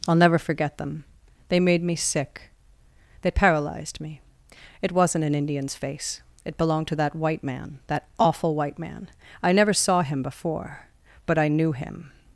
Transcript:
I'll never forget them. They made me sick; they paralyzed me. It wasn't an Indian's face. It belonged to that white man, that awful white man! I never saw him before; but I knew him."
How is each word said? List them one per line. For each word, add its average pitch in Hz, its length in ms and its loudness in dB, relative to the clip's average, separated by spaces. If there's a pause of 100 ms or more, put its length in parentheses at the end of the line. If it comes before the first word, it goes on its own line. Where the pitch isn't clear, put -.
I'll 170 80 4
never 170 240 6
forget 151 380 -4
them. 147 260 -8 (460)
They 180 100 4
made 175 240 4
me 175 120 -2
sick; - 540 -4 (720)
they 180 100 2
paralyzed 151 680 2
me. 156 200 -12 (600)
It 185 100 -2
wasn't 175 340 2
an 147 100 2
Indian's 143 400 -4
face. - 460 -8 (220)
It - 140 -10
belonged 160 300 0
to - 80 -4
that 147 200 -2
white 156 280 -2
man, 139 440 -8
that 151 180 -4 (120)
awful 165 380 2
white 147 240 -4
man! 170 300 -12 (340)
I 180 80 4
never 208 220 4
saw 180 280 2
him 139 220 -2
before; - 560 -6 (460)
but 165 120 2
I 151 100 2
knew 160 240 2
him." 139 340 -10 (300)